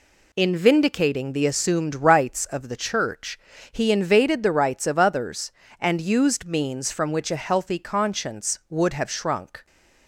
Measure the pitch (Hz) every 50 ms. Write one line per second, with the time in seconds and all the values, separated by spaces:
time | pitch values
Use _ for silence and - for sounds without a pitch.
0 | _ _ _ _ _ _ _ - 185 185 180 165 175 233 285 302 294 285 - -
1 | 170 143 139 131 131 135 135 143 143 143 139 - - 180 175 170 160 156 143 131
2 | 139 160 160 160 131 123 - - - - - 135 123 120 120 - - - - 226
3 | 180 117 - _ - - - _ _ - - - - - - - 226 220 214 202
4 | 190 170 202 214 262 285 320 247 214 202 156 147 143 135 127 - - 160 147 160
5 | 180 202 151 135 120 90 73 - - - _ _ - - - _ - 175 170 170
6 | 160 190 214 240 277 285 240 - - 175 165 156 147 135 131 131 135 - - -
7 | 160 151 156 160 151 - 170 143 - - 185 190 185 - 185 165 - - - 202
8 | 214 208 196 - - 135 110 107 - - - - _ _ 160 160 170 180 139 143
9 | 135 - - - - 165 143 95 90 _ - - - _ _ _ _ _ _ _
10 | _